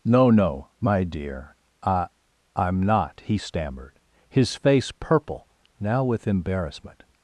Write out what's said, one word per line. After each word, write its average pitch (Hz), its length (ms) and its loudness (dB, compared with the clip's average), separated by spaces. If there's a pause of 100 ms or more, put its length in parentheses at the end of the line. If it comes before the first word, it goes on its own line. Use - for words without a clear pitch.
"No 123 280 6
no, 87 380 2 (100)
my 98 240 2
dear, 73 520 -8 (280)
I 90 240 0 (480)
I'm 92 260 0
not," 98 440 0
he 107 120 0
stammered, 69 640 -10 (300)
his - 260 0
face 139 380 0
purple - 540 -4 (340)
now 117 240 -2
with 117 240 -2
embarrassment. 92 760 -4 (200)